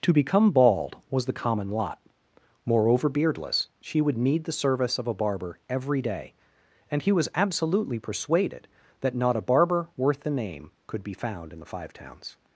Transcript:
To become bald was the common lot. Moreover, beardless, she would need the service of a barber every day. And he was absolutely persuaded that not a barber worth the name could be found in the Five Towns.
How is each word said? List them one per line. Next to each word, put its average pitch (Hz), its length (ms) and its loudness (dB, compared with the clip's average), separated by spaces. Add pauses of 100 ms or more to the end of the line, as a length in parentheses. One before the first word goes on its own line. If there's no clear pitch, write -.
To 170 120 4
become 190 360 4
bald 110 480 4 (140)
was 131 160 0
the - 60 -4
common 107 360 -2
lot. 104 300 -4 (640)
Moreover, 117 420 4
beardless, 139 600 -2 (140)
she - 200 -2
would 143 160 2
need 139 280 2
the 165 60 -4
service 131 460 0
of 120 100 -6
a 117 60 -2
barber 95 460 -4 (100)
every 135 320 -2
day. 98 320 -6 (560)
And 147 140 -2
he 202 80 2
was 175 240 2
absolutely 170 640 0
persuaded 151 680 -2 (340)
that 127 120 0
not 123 220 2
a 110 60 0
barber 165 540 2
worth 139 260 0
the 151 100 -2
name 92 400 -6 (160)
could 104 160 -6
be 101 100 -8
found 87 400 -8
in 80 60 -12
the 80 80 -14
Five 82 260 -10
Towns. - 440 -18 (180)